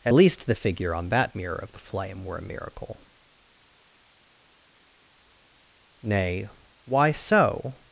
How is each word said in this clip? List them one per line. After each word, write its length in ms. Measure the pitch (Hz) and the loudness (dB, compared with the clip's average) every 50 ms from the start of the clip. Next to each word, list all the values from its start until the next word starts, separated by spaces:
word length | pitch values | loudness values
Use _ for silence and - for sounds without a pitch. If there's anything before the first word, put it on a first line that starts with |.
| _ | _
At 120 | 123 | 6
least 360 | 117 151 196 180 - - - | 8 8 8 8 6 2 0
the 80 | - 110 | -2 -2
figure 400 | - - 107 85 - 90 87 82 | 0 0 -4 -2 -2 -4 -4 -2
on 140 | 85 87 90 | -4 -2 0
that 260 | 110 123 127 - - | 0 0 0 -2 -6
mirror 220 | 98 90 87 82 | -10 -8 -8 -8
of 160 | - - 104 | -8 -10 -12
the 60 | - - | -16 -20
flame 460 | - - - 95 98 98 95 95 95 | -14 -10 -8 -8 -8 -8 -10 -12 -10
were 120 | 90 85 | -10 -10
a 60 | 85 | -10
miracle. 580 | - - - - - - - - - - - - - _ _ _ _ _ _ _ _ _ _ _ _ _ _ _ _ _ _ _ _ _ _ _ _ _ _ _ _ _ _ _ _ _ _ _ _ _ _ _ _ _ _ _ _ _ _ _ _ _ _ _ _ _ _ _ _ _ _ _ | -10 -10 -12 -12 -12 -14 -14 -14 -14 -14 -14 -18 -18 _ _ _ _ _ _ _ _ _ _ _ _ _ _ _ _ _ _ _ _ _ _ _ _ _ _ _ _ _ _ _ _ _ _ _ _ _ _ _ _ _ _ _ _ _ _ _ _ _ _ _ _ _ _ _ _ _ _ _
Nay, 460 | - 107 104 98 92 90 90 95 104 104 - - - _ _ _ _ | -4 -2 0 0 0 0 -2 -4 -8 -10 -14 -20 -20 _ _ _ _
why 260 | 123 127 139 147 156 | -2 2 2 2 2
so? 640 | 151 - - - 208 208 156 107 - - - 131 131 - - _ | 2 0 2 4 4 4 4 2 0 -4 -8 -10 -12 -14 -20 _